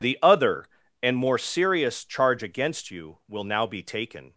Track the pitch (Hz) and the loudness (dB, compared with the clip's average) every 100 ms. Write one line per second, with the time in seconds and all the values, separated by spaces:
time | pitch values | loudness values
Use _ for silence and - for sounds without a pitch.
0 | 120 131 170 196 123 73 - _ _ _ | -2 4 6 6 4 0 -10 _ _ _
1 | 123 127 131 120 - 175 190 180 131 - | -2 0 0 0 -2 0 0 2 -2 -4
2 | - - 131 123 101 104 147 156 - 90 | -12 2 2 2 -4 -4 -4 -6 -12 -14
3 | 78 80 _ 104 101 104 113 101 - 110 | -14 -20 _ -10 -4 -2 -2 -6 -8 -8
4 | 113 76 65 | -8 -12 -20